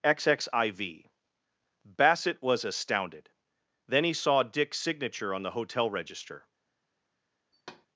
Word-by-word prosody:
XXIV 115 - +1 0.8
Bassett 165 - +3
was 130 -1 +1
astounded - - -3 0.6
then 140 +3 +4
he 170 -1 +2
saw 145 -3 +3
Dick's 140 +4 -2
signature 145 -11 -4
on 95 0 -6
the 90 - -5
hotel 115 0 -2
register. - - -9
130 Hz, 100 wpm, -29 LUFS, 105-150 Hz, 0.8 s, then